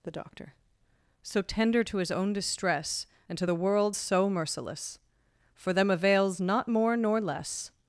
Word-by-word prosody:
The - - -10
Doctor. - - -14 0.7
So 205 - -2
tender 225 +4 +2
to 210 -1 -6
his 180 -3 -1
own 195 +3 -1
distress. 200 -3 -1 0.2
And 175 - -7
to 180 - -1
the 175 -1 +1
world 200 +3 +1
so 190 0 +2
merciless! 165 -6 -5 0.6
For 185 - -3
them 195 +1 +3
avails 195 0 +3
not 195 +5 0
more 230 0 +3
nor 220 -1 +1
less! 195 - -5
195 Hz, 160 wpm, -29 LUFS, 185-210 Hz, 0.7 s, them